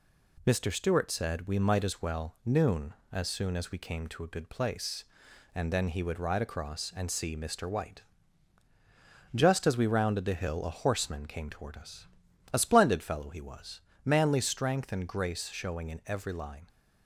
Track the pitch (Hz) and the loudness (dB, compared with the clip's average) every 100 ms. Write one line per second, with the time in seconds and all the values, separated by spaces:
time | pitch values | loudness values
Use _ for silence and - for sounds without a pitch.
0 | _ _ _ - - 120 - - 190 175 | _ _ _ -2 2 2 0 -2 2 2
1 | - - 82 82 90 98 98 104 98 - | 2 -2 -2 -2 -2 2 4 4 2 -2
2 | 85 80 80 - 117 143 156 85 73 - | -4 -4 -6 -6 0 4 4 2 -4 -14
3 | _ 95 87 - 95 90 87 90 - 82 | _ -6 -4 -2 -2 -2 -4 -8 -6 -6
4 | 82 - 82 85 85 - 123 87 - - | -6 -10 -8 -10 -12 -4 -4 -4 -8 -8
5 | - _ - - - 87 85 92 92 90 | -14 _ -20 -20 -10 -4 0 2 0 -2
6 | 85 82 85 98 113 90 73 76 - - | -2 -2 0 0 -2 -4 -6 -8 -8 -6
7 | 90 - 85 78 78 - 87 104 - - | -4 -2 -4 -4 -6 -6 -4 -4 -6 -14
8 | - _ _ _ _ _ _ _ _ _ | -20 _ _ _ _ _ _ _ _ _
9 | - - - 117 170 185 160 120 110 110 | -20 -20 -8 6 6 8 4 4 4 4
10 | 107 101 95 90 87 82 82 - 139 113 | 4 2 0 -2 -2 -2 -4 2 2 2
11 | - 78 71 82 76 - 73 76 - - | -2 -6 -8 -8 -10 -10 -14 -14 -16 -18
12 | - - _ _ - - - 233 170 85 | -20 -20 _ _ -4 -2 6 8 8 4
13 | - 78 71 80 69 67 - - _ _ | 0 -6 -6 -12 -12 -14 -16 -18 _ _
14 | - 151 151 143 - - 131 135 - 95 | 2 4 6 4 0 -2 -2 -2 -4 -4
15 | 90 98 90 87 - - 95 85 82 80 | -4 -2 -2 -2 -8 -6 -6 -4 -6 -8
16 | - 101 101 87 73 71 82 _ _ _ | -6 -6 -4 -6 -8 -12 -20 _ _ _